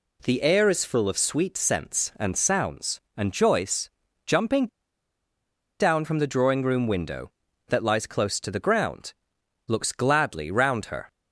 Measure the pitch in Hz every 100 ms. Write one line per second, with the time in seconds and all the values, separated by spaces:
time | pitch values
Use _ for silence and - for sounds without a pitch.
0 | _ _ - 127 147 190 214 175 - 123
1 | 101 - - 147 185 - - 98 - -
2 | - - 104 90 - 190 107 69 - -
3 | _ - 101 - 220 110 95 - - _
4 | _ _ - 156 220 277 240 _ _ _
5 | _ _ _ _ _ _ _ _ 180 160
6 | 156 156 143 131 127 135 131 127 117 95
7 | 78 65 62 _ _ _ _ 123 110 110
8 | - - 104 - - 95 - 220 113 52
9 | - _ _ _ _ _ - 113 - -
10 | 127 151 143 80 76 101 139 117 - 62
11 | - _ _